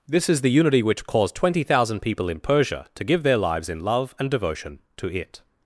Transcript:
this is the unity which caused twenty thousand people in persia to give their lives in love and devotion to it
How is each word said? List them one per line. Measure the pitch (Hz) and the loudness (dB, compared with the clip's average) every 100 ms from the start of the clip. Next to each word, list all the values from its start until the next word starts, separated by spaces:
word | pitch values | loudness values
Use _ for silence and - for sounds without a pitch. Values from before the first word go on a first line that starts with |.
| - | 0
this | 165 - | -2 2
is | 156 | 2
the | 131 | 4
unity | 131 165 135 | 4 6 4
which | 107 101 | 2 -2
caused | - 113 98 | 0 0 0
twenty | - 180 175 | 0 0 0
thousand | 139 139 113 104 | 2 2 2 -2
people | 113 104 90 | -4 -2 -4
in | 80 | -4
persia | - 147 139 69 - | 0 2 2 -2 -10
to | - | -10
give | 101 170 | -2 0
their | 143 120 | 2 2
lives | 90 82 82 | 0 -2 -4
in | 80 | -6
love | 95 120 131 - | -2 -2 -4 -6
and | 139 | -4
devotion | 135 90 78 78 73 _ - | -2 -2 -4 -10 -16 _ -10
to | 95 | -6
it | 90 80 - _ _ | -6 -8 -18 _ _